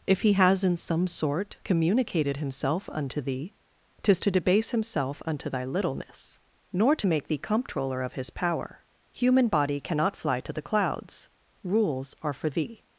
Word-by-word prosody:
If 190 -1 +3
he 210 -2 +5
has 190 0 +5
in 180 -2 +3
some 170 +2 +1
sort 170 +3 0
communicated 165 - +1
himself 145 +5 -2
unto 150 -1 -3
thee, 135 - -5 0.5
'tis 195 -4 +5
to 200 - +4
debase 190 +5 +3
himself 150 - -1
unto 160 -3 -3
thy 125 -1 -4
littleness, 160 +10 -5 0.3
nor 225 +11 +4
to 210 - 0
make 160 -6 +1
thee 155 - -1
comptroller 135 - -2
of 125 - -4
his 130 -2 -6
power; 175 -2 -3 0.3
human 255 0 +4
body 145 -7 +1
cannot 170 +5 0
fly 125 -1 -1
to - - -8
the 155 - -5
clouds; 205 +8 -2 0.3
rules 175 -10 0
are 150 -2 -2
for 155 +4 -3
thee. 170 +10 -5
165 Hz, 165 wpm, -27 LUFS, 145-200 Hz, 0.5 s, he